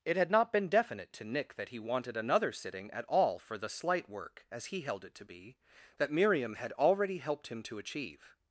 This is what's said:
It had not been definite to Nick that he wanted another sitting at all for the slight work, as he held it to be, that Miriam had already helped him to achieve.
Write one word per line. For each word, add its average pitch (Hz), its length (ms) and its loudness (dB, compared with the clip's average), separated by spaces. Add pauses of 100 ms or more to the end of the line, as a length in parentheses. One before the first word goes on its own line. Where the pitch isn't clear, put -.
It 165 140 0
had 175 140 4
not 226 200 6
been 202 160 2
definite 151 460 2
to - 100 -12
Nick 123 320 -4
that 104 140 -6
he 120 100 -10
wanted 117 380 -2
another 139 340 2
sitting 95 400 -10
at 120 140 -8
all 143 320 4
for 110 200 -10
the 107 120 -6
slight 175 400 -2
work, 101 400 -12
as 117 180 -10
he 190 140 -6
held 101 240 -4
it 90 100 -16
to - 100 -16
be, 92 320 -18 (400)
that 143 140 0
Miriam 151 440 4
had 120 180 -8
already 190 460 4
helped 143 280 -4
him 113 160 -8
to 110 140 -8
achieve. 101 560 -10 (160)